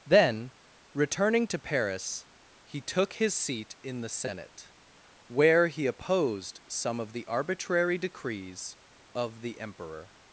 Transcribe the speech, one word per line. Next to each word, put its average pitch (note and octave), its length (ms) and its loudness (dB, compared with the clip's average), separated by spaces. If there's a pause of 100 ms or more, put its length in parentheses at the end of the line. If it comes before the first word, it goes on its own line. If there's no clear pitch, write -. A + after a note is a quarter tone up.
Then, C3 480 6 (400)
returning G#3 540 2
to E3 120 -4
Paris, G#2 640 -2 (380)
he - 180 -8
took F#3+ 320 0
his A3 220 0
seat A2+ 480 -6
in B2+ 180 -6
the A2+ 80 -6
Senate, - 640 -8 (560)
where D#3+ 400 6
he D3+ 200 -2
opposed A#2+ 840 -2
some A#2 320 -4
of A2 120 -8
the A#2+ 140 -8
arbitrary F3 720 0
decrees G#2 800 -8 (360)
of A2+ 280 -4
the A#2 180 -8
emperor. F2 560 -12 (180)